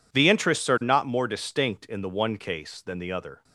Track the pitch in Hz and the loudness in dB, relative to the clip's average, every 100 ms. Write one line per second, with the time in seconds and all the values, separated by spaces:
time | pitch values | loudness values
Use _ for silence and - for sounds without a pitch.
0 | _ 131 156 214 180 151 - 127 120 135 | _ 4 6 6 2 0 2 0 4 2
1 | 135 123 120 104 - - 135 101 - 104 | 2 -2 -2 -4 -4 -2 -2 -4 -8 -8
2 | 95 95 110 104 - 80 73 - - 90 | -6 -2 -2 -2 -6 -8 -8 -14 -10 -8
3 | 87 92 82 67 _ | -6 -6 -8 -18 _